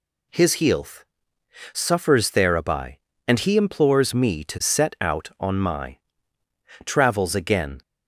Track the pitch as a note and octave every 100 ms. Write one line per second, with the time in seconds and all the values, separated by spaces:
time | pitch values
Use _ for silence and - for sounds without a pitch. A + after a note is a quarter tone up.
0 | _ _ _ - E3+ - D3+ D#2 C#2+ -
1 | _ _ _ _ _ - - - - F3
2 | - C3 G#2 - F#2 E2+ D#2+ D2 C2 C2+
3 | _ _ - A#2+ F#3+ G#3 G3+ - C#3+ C3+
4 | B2+ B2 B2 D#2 D2+ - - - D3+ -
5 | F2 D#2 - _ F#2+ F#2+ F#2+ D2+ C2 C2+
6 | _ _ _ _ _ _ _ - - -
7 | C3 G#2 F#2 G2+ E2+ G2+ D2 C2 _ _